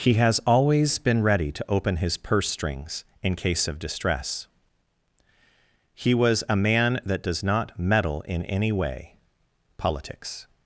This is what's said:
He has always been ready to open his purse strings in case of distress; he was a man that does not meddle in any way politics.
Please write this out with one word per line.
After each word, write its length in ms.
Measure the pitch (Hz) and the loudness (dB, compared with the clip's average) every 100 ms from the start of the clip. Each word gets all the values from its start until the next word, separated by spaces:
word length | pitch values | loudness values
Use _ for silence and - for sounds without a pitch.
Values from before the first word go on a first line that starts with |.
He 140 | 127 | 4
has 240 | 113 117 107 - | 4 4 2 2
always 500 | 120 143 151 151 - | 4 4 2 2 0
been 240 | 123 117 | 0 2
ready 300 | 107 101 76 | 4 2 0
to 120 | - - | -6 -2
open 280 | 98 104 87 | 0 0 0
his 200 | 90 - | -2 -4
purse 320 | - 107 - | 0 0 0
strings 560 | - 76 67 76 - - _ | -4 -6 -6 -10 -12 -14 _
in 140 | 95 | -4
case 320 | 92 95 85 - | -2 -2 0 -2
of 100 | 76 | -6
distress; 680 | 80 - 95 71 - - - _ _ _ _ _ _ _ _ _ _ _ _ _ _ | -10 -4 -2 -2 -4 -10 -12 _ _ _ _ _ _ _ _ _ _ _ _ _ _
he 220 | - 123 | -4 0
was 280 | 120 120 110 - | 4 4 2 0
a 60 | |
man 440 | 104 101 113 120 123 | 0 2 2 2 0
that 160 | - 95 | -2 -2
does 220 | 95 82 | -2 -2
not 360 | 98 107 - - | 0 -2 -4 -4
meddle 420 | 90 107 87 73 | 2 2 2 -4
in 220 | - 85 | -4 -6
any 260 | 85 98 110 | -2 -2 0
way 420 | 101 78 65 - _ _ _ _ _ _ - | 0 -2 -6 -14 _ _ _ _ _ _ -4
politics. 720 | 87 71 - - - - - _ | -4 -4 -8 -14 -14 -16 -18 _